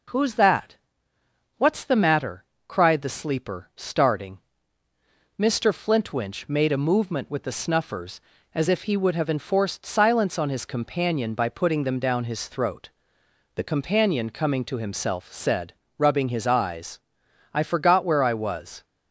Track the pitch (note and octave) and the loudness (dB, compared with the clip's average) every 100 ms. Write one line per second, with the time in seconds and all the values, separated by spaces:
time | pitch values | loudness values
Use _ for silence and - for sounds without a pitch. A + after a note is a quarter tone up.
0 | - B3+ C#4 - G3 C#3+ - - _ _ | -4 -2 -2 4 4 4 -4 -20 _ _
1 | _ _ _ _ _ _ C#4+ - - A#3+ | _ _ _ _ _ _ 2 2 0 2
2 | E3+ D#3 B2+ F2+ _ _ _ - E3+ D#3 | 4 2 0 -10 _ _ _ 4 4 4
3 | C#3 - D3+ C3+ - F#2 - - - - | -2 -6 -4 -4 -4 -10 -12 -16 -6 2
4 | C3+ G2+ F#2+ F#2+ _ _ _ _ _ _ | 2 2 -6 -14 _ _ _ _ _ _
5 | _ _ _ - G#3+ - A3 - - A3 | _ _ _ -2 0 2 0 0 0 0
6 | G#3 C3+ G2 - - D3 D#3 C#3 D3 G#3 | 2 -4 -6 -10 -4 2 2 2 2 2
7 | F#3+ D#3 - C#3 - - - E3 - G2 | 0 -4 -4 -6 -6 -6 0 0 0 -8
8 | F2+ - _ _ _ D#3+ D#3+ F3+ - G3+ | -8 -16 _ _ _ -2 0 0 0 0
9 | F#3 E3+ D#3+ D3+ - G3 G3 - - - | 0 0 -2 -2 0 0 0 -4 -4 2
10 | G#3+ A#3+ G3 - D3 C3 - B2 A#2 F3 | 4 4 0 -2 -2 -4 -4 -6 -6 -2
11 | F3 D#3 A2+ A2 A#2 - F3 D#3 C3 B2+ | -2 0 -2 -2 -4 0 0 0 -2 -2
12 | C3 B2 A#2+ A2+ - - A2+ D#2+ - _ | 0 -2 -2 -6 -8 -2 -4 -4 -20 _
13 | _ _ _ _ _ - - D3 C3+ G#3 | _ _ _ _ _ -8 -4 -4 0 0
14 | G#3+ C#3 A2+ - D3+ C3+ A#2+ A#2+ G#2+ - | 2 0 -4 -4 -2 -2 -4 -6 -6 -4
15 | A2+ F2+ - - - G#2 E2+ _ _ - | -4 -4 -8 -6 -2 -2 -4 _ _ 0
16 | D3 C#3+ C3 A#2+ B2 B2 F#2+ E2+ E2 - | 2 2 -2 -2 2 2 0 -6 -12 -18
17 | _ _ _ _ _ D3+ D#3 E3 F3 F#3 | _ _ _ _ _ -4 -2 2 4 4
18 | F#3 D3 B2+ A2+ G#2+ E2+ D2+ - _ _ | 4 2 2 0 -2 -4 -8 -20 _ _
19 | _ | _